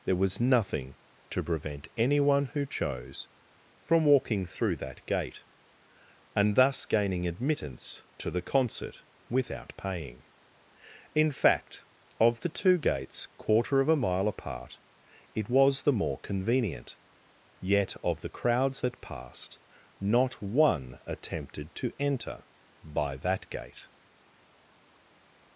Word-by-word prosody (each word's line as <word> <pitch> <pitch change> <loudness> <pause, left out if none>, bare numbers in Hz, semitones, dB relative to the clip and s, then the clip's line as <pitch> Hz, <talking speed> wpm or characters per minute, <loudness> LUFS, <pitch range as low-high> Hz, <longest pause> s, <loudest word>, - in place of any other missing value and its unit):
There 95 - +2
was 95 +1 +1
nothing 115 - +2 0.3
to - - -2
prevent 75 -4 -4
anyone 140 +3 +4
who 145 +1 -2
chose 65 - -4 0.5
from 165 -1 +3
walking 120 -10 +4
through 80 - -1
that 65 - -9
gate, - - -3 0.9
and 105 0 +3
thus 130 +2 +5
gaining 95 -4 +1
admittance 85 - -3
to - - -4
the 90 - -1
concert 130 +4 -1 0.3
without 130 +1 -2
paying. 80 -10 -6 0.9
In 155 0 +4
fact, 140 - +2 0.3
of 115 +1 +5
the 175 - -2
two 185 +2 +4
gates 65 - -1
quarter 115 +5 +3
of 135 - +2
a 160 -3 +5
mile 95 -3 +1
apart 105 - -6 0.6
it 110 -2 -2
was 135 +2 +5
the 145 - +4
more 105 - -1
convenient. 105 +2 -1 0.6
Yet 100 +1 +2
of - - 0
the - - -5
crowds 130 +3 +1
that 125 -1 -2
passed, - - -9 0.4
not 120 +6 +2
one 100 - +2
attempted 75 +1 -6
to - - -2
enter 140 -2 -2 0.4
by 75 -3 -2
that 90 +7 -2
gate. - - -9
110 Hz, 120 wpm, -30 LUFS, 90-135 Hz, 0.9 s, thus